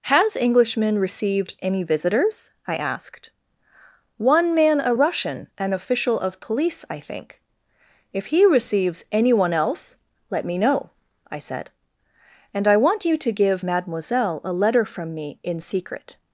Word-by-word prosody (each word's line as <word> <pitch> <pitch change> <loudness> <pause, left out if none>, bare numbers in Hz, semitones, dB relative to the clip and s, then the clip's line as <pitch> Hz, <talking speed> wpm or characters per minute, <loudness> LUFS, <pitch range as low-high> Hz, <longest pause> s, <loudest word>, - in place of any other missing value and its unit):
"Has 435 -1 +4
Englishman 230 -3 +3
received 195 0 -1
any 190 0 -1
visitors?" 180 - 0 0.2
I - - -2
asked. - - -6 0.9
"One 310 +9 +4
man 310 -2 +4
a 245 - +1
Russian 285 +8 0
an 195 -1 -2
official 240 +5 0
of 190 0 -5
police, 300 - -2
I - - -7
think." - - -13 0.7
"If 195 0 -5
he 350 +6 +5
receives 205 - +3
anyone 215 -5 +3
else, 165 - 0 0.3
let - - -3
me 175 - -4
know," 270 +8 +1 0.4
I - - -7
said. - - -7 0.8
"And 200 0 -2
I 205 0 +7
want 345 - +2
you 325 -1 +2
to 260 -6 -1
give 195 -3 +1
Mademoiselle 180 +2 -2
a 185 - -4
letter 220 +6 +3
from 170 -6 -9
me 150 -2 -9
in 170 -2 -5
secret." 185 +2 -6
210 Hz, 145 wpm, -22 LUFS, 185-255 Hz, 0.9 s, I